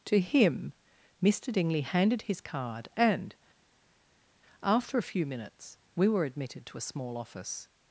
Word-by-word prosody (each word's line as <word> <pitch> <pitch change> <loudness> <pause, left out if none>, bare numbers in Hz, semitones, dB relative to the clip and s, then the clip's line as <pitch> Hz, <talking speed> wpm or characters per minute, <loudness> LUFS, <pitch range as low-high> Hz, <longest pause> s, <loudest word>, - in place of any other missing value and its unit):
To 210 - +5
him 185 - +4 0.5
Mister 210 +6 +3
Dingley 165 -8 +1
handed 195 - +3
his 200 -4 -3
card, 120 -9 -7
and, 230 -1 +3 1.2
after 240 +6 +2
a 230 - -1
few 175 -4 -1
minutes, 125 -7 -10 0.2
we 185 +4 +5
were 205 -6 +3
admitted 135 -2 -7
to - - -12
a - - -5
small 125 -4 -6
office. 115 -6 -8
180 Hz, 145 wpm, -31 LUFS, 130-210 Hz, 1.2 s, To